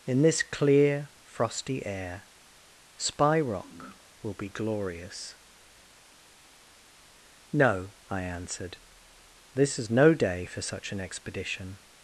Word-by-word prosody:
In 130 Hz, +1 st, +2 dB
this 160 Hz, 0 st, +6 dB
clear, 145 Hz, 0 st, +4 dB
frosty 120 Hz, +3 st, -4 dB
air, 95 Hz, -1 st, -8 dB, 0.7 s
Spy 150 Hz, +2 st, +3 dB
Rock 115 Hz, -, -6 dB, 0.3 s
will 110 Hz, -3 st, -7 dB
be 100 Hz, +2 st, -9 dB
glorious!" 95 Hz, -5 st, -6 dB, 2.2 s
"No," 95 Hz, +1 st, +3 dB, 0.2 s
I 95 Hz, -1 st, -4 dB
answered, 90 Hz, -1 st, -8 dB, 0.8 s
"this 140 Hz, +1 st, +3 dB
is 120 Hz, -4 st, -5 dB
no 140 Hz, +8 st, +8 dB
day 90 Hz, -, -1 dB
for -, -, -10 dB
such -, -, -6 dB
an 100 Hz, -, -6 dB
expedition. 95 Hz, +1 st, -7 dB
105 Hz, 105 wpm, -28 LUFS, 95-140 Hz, 2.2 s, no